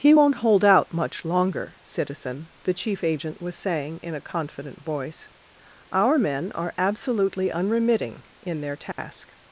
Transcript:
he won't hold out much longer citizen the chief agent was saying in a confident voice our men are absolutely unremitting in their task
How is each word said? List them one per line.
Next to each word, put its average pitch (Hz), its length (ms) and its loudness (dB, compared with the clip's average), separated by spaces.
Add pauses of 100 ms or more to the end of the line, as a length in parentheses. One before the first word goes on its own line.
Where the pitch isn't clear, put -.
he 294 140 8
won't 285 240 8 (100)
hold 208 180 6
out 196 300 6
much 160 320 -4
longer 175 580 0
citizen 139 680 -6 (160)
the 185 80 0
chief 196 300 -4
agent 160 380 -2
was 175 140 -6
saying 160 480 -4
in 165 100 -8
a 147 80 -6
confident 143 640 -8
voice 151 420 -6 (640)
our 247 280 2
men 156 320 0
are - 260 -4
absolutely 196 760 0
unremitting 208 720 0 (220)
in 160 180 -4
their 143 140 -4
task - 580 -12 (180)